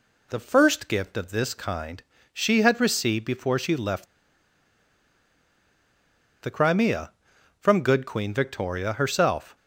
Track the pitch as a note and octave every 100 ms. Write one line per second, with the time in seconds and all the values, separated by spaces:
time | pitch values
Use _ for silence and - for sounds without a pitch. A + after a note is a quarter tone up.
0 | _ _ _ A#2+ - B3+ D4+ - - G#2
1 | F#2+ A2 F#2 G#2 B2+ - - E2+ D#2 F2
2 | _ _ _ - - A3+ A3 A#3+ A#3+ -
3 | A#2 A2 A#2 B2 C3 C3 - D3+ G2+ F#2+
4 | - _ _ _ _ _ _ _ _ _
5 | _ _ _ _ _ _ _ _ _ _
6 | _ _ _ _ B2+ - D#3 F#3 A3+ F2
7 | D2+ _ _ _ _ _ - G#3 B2+ C3+
8 | - A2+ G#2 G#2+ C3+ - F#2 F2+ G2 A2
9 | C3+ - E3 D#2+ - _